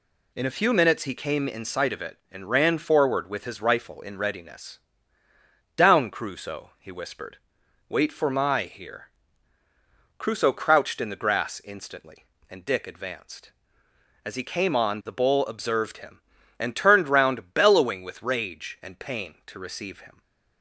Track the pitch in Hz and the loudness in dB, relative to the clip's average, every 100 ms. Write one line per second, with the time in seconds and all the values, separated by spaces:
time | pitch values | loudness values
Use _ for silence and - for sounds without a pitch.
0 | _ _ _ - 131 - 143 180 165 160 | _ _ _ -6 -6 -2 2 4 4 4
1 | 139 123 143 147 139 113 113 139 135 95 | -2 -6 -2 -2 -2 -6 -6 -2 -2 -2
2 | 87 - _ 95 95 127 160 165 - 156 | -10 -12 _ -14 -2 2 2 0 2 4
3 | 139 101 85 101 123 98 110 123 - 82 | 4 2 -4 -8 -8 -2 0 0 -2 -14
4 | 101 95 104 95 82 - - - _ _ | -12 -6 -4 -6 -16 -18 -18 -20 _ _
5 | _ _ _ _ _ _ _ - 180 170 | _ _ _ _ _ _ _ 4 6 6
6 | 117 - 107 87 - 76 - _ - 90 | 2 -6 -8 -8 -10 -10 -12 _ -14 -10
7 | 82 - - - _ _ _ _ _ 120 | -10 -10 -14 -14 _ _ _ _ _ 0
8 | 151 - 147 131 143 131 87 - 82 - | 0 0 -2 0 0 -2 -4 -12 -16 -16
9 | - _ _ _ _ _ _ _ _ _ | -20 _ _ _ _ _ _ _ _ _
10 | _ _ - 220 143 - - 156 - - | _ _ -4 2 2 2 4 4 4 -6
11 | 110 98 110 98 85 - 101 101 - 87 | -8 -2 0 0 -2 -8 -12 -14 -12 -16
12 | 78 87 _ _ _ 95 90 123 - 87 | -18 -20 _ _ _ -14 -4 -4 -4 -12
13 | 95 80 - - - _ _ _ _ _ | -12 -12 -16 -20 -20 _ _ _ _ _
14 | _ _ 110 127 123 170 185 131 110 104 | _ _ -10 -8 -6 -2 2 2 0 -2
15 | 107 98 127 139 - 113 117 113 110 - | -8 0 2 2 0 -6 -2 -2 -2 -8
16 | - - _ _ _ _ 120 117 196 202 | -18 -20 _ _ _ _ -6 2 6 6
17 | 147 139 131 123 90 - 202 196 123 95 | 6 4 4 0 -4 4 6 6 4 -2
18 | 92 - 117 123 104 78 - - 95 92 | -10 -8 -4 -2 -4 -10 -14 -14 -16 -14
19 | - 120 87 - - 98 90 - 101 87 | -10 -8 -10 -14 -18 -12 -12 -10 -12 -12
20 | - _ _ _ _ _ | -20 _ _ _ _ _